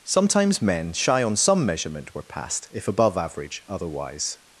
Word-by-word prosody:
Sometimes 200 Hz, 0 st, +3 dB
men 85 Hz, -5 st, -1 dB
shy 130 Hz, +9 st, +3 dB
on 110 Hz, -3 st, 0 dB
some 190 Hz, -, +5 dB
measurement 75 Hz, -3 st, -5 dB
were -, -, -9 dB
passed -, -, -6 dB
if -, -, -9 dB
above 110 Hz, -4 st, +2 dB
average 75 Hz, -4 st, -6 dB
otherwise. 70 Hz, -5 st, -6 dB
95 Hz, 155 wpm, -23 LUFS, -, -, some